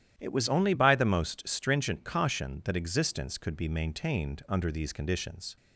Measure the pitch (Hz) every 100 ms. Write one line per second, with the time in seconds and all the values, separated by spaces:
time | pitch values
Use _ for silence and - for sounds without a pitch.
0 | _ - - 135 120 143 202 151 135 135
1 | 117 92 80 - - - - 143 123 85
2 | - 170 165 - 65 71 - 90 85 107
3 | 160 - 65 - - 76 80 80 80 78
4 | 160 120 71 71 - 95 85 78 76 -
5 | 73 90 - 85 - - _